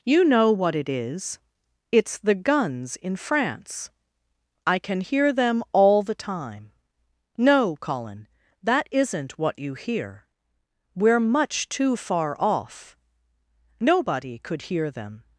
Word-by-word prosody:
You 315 +8 +5
know 230 -7 +6
what 185 -6 +2
it 145 -2 -4
is? 135 +8 -5 0.5
It's 225 -2 +3
the 210 0 +2
guns 185 - -1
in 185 +1 -4
France. 295 +6 -3 0.7
I 180 +3 +3
can 190 0 -4
hear 280 +9 +1
them 240 -3 +1
all 200 +2 +7
the 220 +1 -5
time." 115 - -10 0.6
"No, 250 - +4
Colin. 115 -8 -8 0.4
That 255 +7 +2
isn't 190 - -2
what 155 -3 -3
you 140 -1 -7
hear. 130 - -7 0.7
We're 225 +5 +5
much 255 +6 +1
too 270 -3 0
far 165 -8 -2
off. - - -3 0.8
Nobody 135 - 0
could 160 +8 -9
hear 160 -3 -2
them." 110 -3 -13
190 Hz, 130 wpm, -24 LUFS, -, 0.8 s, all